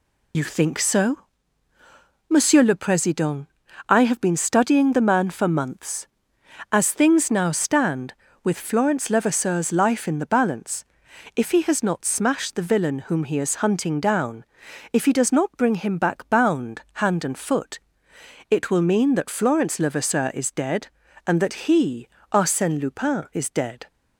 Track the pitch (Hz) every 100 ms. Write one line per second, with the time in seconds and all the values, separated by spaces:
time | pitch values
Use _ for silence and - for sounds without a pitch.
0 | _ _ _ 156 147 - 156 - - 208
1 | 208 294 _ _ _ _ _ _ - -
2 | _ _ _ 320 - 302 233 190 - 180
3 | 180 165 151 143 143 _ _ - - 208
4 | 247 240 190 170 - 233 247 285 269 254
5 | 214 185 190 - 190 160 131 - - -
6 | - _ _ _ _ - - 208 202 -
7 | 311 330 - 214 180 151 - 294 226 131
8 | 131 - _ _ 185 175 - 220 277 285
9 | - 220 214 - 190 175 170 170 202 233
10 | - 151 147 233 247 117 - - _ _
11 | _ - - - 226 359 320 302 208 165
12 | - - 214 269 - - 180 220 165 135
13 | - 165 151 151 143 - 208 190 175 151
14 | 196 208 123 113 - _ - - - 233
15 | 285 262 247 262 392 - 240 202 214 180
16 | 170 - - 220 240 147 120 113 - -
17 | 202 175 151 131 - 269 - - _ _
18 | _ - - - - 208 - 180 170 202
19 | 277 226 - - 226 311 247 - 156 147
20 | - 151 131 - - - 131 185 - _
21 | _ - - 170 190 - - 330 190 120
22 | 120 _ _ 208 180 - 180 151 139 -
23 | 277 254 - - - - 123 120 - _
24 | _